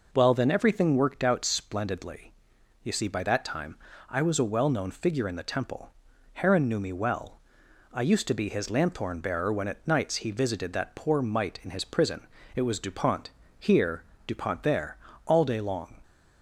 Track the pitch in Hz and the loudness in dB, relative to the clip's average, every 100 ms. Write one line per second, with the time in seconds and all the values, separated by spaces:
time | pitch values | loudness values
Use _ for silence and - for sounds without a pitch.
0 | _ 135 127 123 123 196 226 - 175 131 | _ 4 6 6 4 4 2 4 2 4
1 | 139 - 127 123 - - - 104 104 92 | 2 2 0 0 -2 -4 -4 -6 -4 -6
2 | 87 73 - _ _ _ _ _ - - | -10 -16 -20 _ _ _ _ _ -8 -4
3 | 104 95 95 120 - 80 76 - - - | -4 -2 0 0 0 -10 -10 -14 -20 -20
4 | - 127 165 151 113 110 143 117 92 - | -8 -2 0 2 0 2 2 2 -2 -2
5 | 175 147 101 87 - 135 123 - - - | -2 0 -4 -4 -6 -6 -6 -10 -14 -20
6 | _ _ - - 180 190 131 110 95 92 | _ _ -20 -2 4 4 4 0 -4 -2
7 | 113 104 - - _ _ _ - _ 127 | -2 -2 -6 -18 _ _ _ -20 _ -2
8 | 131 208 - 120 104 104 95 113 175 - | 2 2 2 -2 -2 -4 -2 0 0 0
9 | 95 85 92 85 95 104 98 - - 151 | -6 -4 -4 -2 0 -2 -4 -6 0 0
10 | 98 - 113 101 131 107 90 92 - - | 0 -4 -4 -2 -2 -2 -4 -4 -6 -6
11 | 151 151 117 107 98 - 95 90 - - | -2 0 0 -2 -2 -6 -10 -10 -2 0
12 | 139 85 - - - - 127 104 98 - | 0 -2 -14 -20 -8 -2 -2 -2 -6 -2
13 | 139 95 - - - - - 180 87 82 | 0 0 -6 -20 -20 -6 4 4 4 -2
14 | - - - 110 107 87 147 117 76 - | -14 -16 -10 -6 -4 -2 0 -2 -4 -14
15 | - - - 165 139 113 101 92 80 - | -20 -18 2 2 2 -2 -4 -6 -8 -18
16 | - _ _ _ | -20 _ _ _